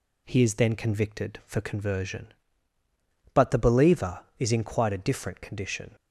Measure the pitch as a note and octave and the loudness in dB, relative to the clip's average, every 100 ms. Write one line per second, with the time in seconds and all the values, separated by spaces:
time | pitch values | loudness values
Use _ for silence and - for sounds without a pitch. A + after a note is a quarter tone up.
0 | _ _ - B2+ A#2+ - A2+ A2 A#2 G#2 | _ _ -2 2 2 2 0 0 -4 -2
1 | G#2 - G2+ - _ A2 - G#2 G2+ F#2+ | -4 -4 -10 -10 _ -8 -6 -6 -4 -4
2 | F#2+ - G2+ _ _ _ _ _ _ _ | -6 -10 -14 _ _ _ _ _ _ _
3 | _ _ _ - B2+ B2+ A#2+ A#2+ D#3+ F3+ | _ _ _ 2 4 2 4 6 6 4
4 | F#2 F2+ _ _ A2+ A2+ A2 - A2+ G2 | 0 -8 _ _ -2 0 0 -2 -2 -2
5 | G2 C3 G2 - - G2+ F#2+ - F#2+ _ | -4 -4 -8 -12 -14 -10 -8 -10 -12 _
6 | _ | _